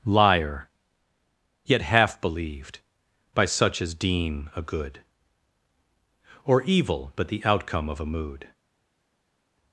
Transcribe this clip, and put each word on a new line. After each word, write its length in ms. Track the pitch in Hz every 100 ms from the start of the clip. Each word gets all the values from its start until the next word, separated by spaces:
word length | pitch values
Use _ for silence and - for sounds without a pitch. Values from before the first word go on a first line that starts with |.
Liar, 640 | 107 104 104 90 76 71 - _ _ _ _ _ _ _ _ _
Yet 180 | - 123
half 380 | 76 113 107 -
believed, 600 | 92 82 80 71 69 - _ _ _ _ _
by 100 | -
such 360 | 95 - 107 -
as 120 | 87
deem 560 | 80 95 90 82 73 71
a 60 | -
good 400 | 80 82 71 - _ _ _ _ _ _ _ _ _ _ _ _ _ -
Or 200 | - 127
evil 500 | - 185 131 71 69
but 120 | - 87
the 160 | 104
outcome 440 | 110 101 - 85 76
of 100 | 73
a 60 |
mood. 420 | 76 80 76 69 - _ _ _ _ _ _ _ _ _ _ _ _